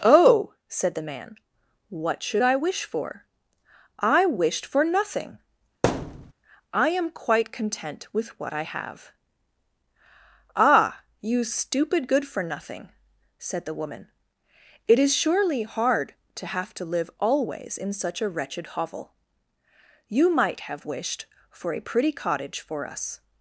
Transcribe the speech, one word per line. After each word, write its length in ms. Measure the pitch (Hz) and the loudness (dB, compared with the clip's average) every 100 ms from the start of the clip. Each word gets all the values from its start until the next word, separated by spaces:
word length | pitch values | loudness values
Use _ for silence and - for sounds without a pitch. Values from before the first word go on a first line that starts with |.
''Oh!" 520 | 214 302 302 147 - _ _ | 10 10 10 6 2 _ _
said 280 | - 180 | -4 -2
the 120 | 156 156 | -2 -8
man, 280 | 135 - 214 _ _ _ _ _ | -10 -12 -18 _ _ _ _ _
"What 340 | 170 160 - | -6 -4 -4
should 200 | - 208 | -2 0
I 140 | 247 | 2
wish 300 | 269 330 - | 2 0 -4
for? 420 | - 160 - - _ _ _ _ _ - _ - | -6 -6 -6 -12 _ _ _ _ _ -20 _ -2
I 260 | 214 294 | 2 4
wished 400 | 381 202 165 - | 2 2 0 0
for 200 | - 269 | -2 0
nothing. 540 | 330 359 415 - - - _ _ _ _ - - - - - _ _ - _ | 2 0 -2 -6 -8 -16 _ _ _ _ -2 -2 -8 -14 -20 _ _ -20 _
I 140 | 196 277 | 0 2
am 240 | 359 330 | 2 -2
quite 400 | - - 220 226 | -4 2 2 2
content 600 | - 214 - 156 147 - | -4 -4 -4 -10 -12 -6
with 160 | 214 220 - | -4 -4 -10
what 120 | 143 | -8
I 120 | 151 | -6
have." 500 | 160 170 - - - _ _ _ _ _ _ _ _ _ _ - - _ _ - | -6 -8 -10 -14 -20 _ _ _ _ _ _ _ _ _ _ -20 -20 _ _ 2
"Ah! 460 | 247 262 123 - _ _ | 6 6 4 -4 _ _
you 240 | 214 247 | -2 -2
stupid 640 | 233 - - 262 302 349 254 | -2 -6 -4 0 2 0 2
good 180 | 269 277 | 0 0
for 160 | 202 | -6
nothing," 500 | 170 156 - 98 - _ _ _ _ _ | -6 -8 -10 -12 -14 _ _ _ _ _
said 280 | - 175 170 | -8 -8 -6
the 80 | |
woman, 360 | 151 151 113 - _ _ _ _ _ - _ - | -8 -8 -10 -16 _ _ _ _ _ -20 _ 4
"it 100 | 240 | 6
is 160 | 277 | 6
surely 500 | - 311 370 392 269 | 2 2 2 2 -2
hard 520 | 214 - 240 190 135 _ _ - | -4 -2 2 0 -2 _ _ -14
to 100 | 165 | -8
have 300 | 185 185 - | -6 -8 -10
to 180 | 165 | -4
live 160 | 170 165 _ | -2 -4 _
always 580 | 208 285 196 - - - | 0 2 0 -6 -10 -8
in 160 | 196 | -6
such 300 | 196 175 - | -4 -6 -4
a 80 | 214 | -4
wretched 480 | 165 139 - 160 - | -4 -6 -8 -8 -6
hovel; 380 | 165 - - _ _ _ _ _ _ _ _ _ _ | -6 -8 -14 _ _ _ _ _ _ _ _ _ _
you 220 | 214 349 | 2 4
might 300 | 311 190 - | 4 0 -2
have 260 | - 147 151 | -10 -10 -8
wished 400 | 131 - - - _ _ | -8 -6 -10 -12 _ _
for 240 | - 175 | -10 -6
a 140 | 156 - | -6 -2
pretty 240 | 233 302 | 0 0
cottage 480 | 294 190 143 143 - | -2 -4 -2 -4 -12
for 260 | - 151 135 | -8 -8 -8
us. 360 | - - - _ _ | -8 -12 -12 _ _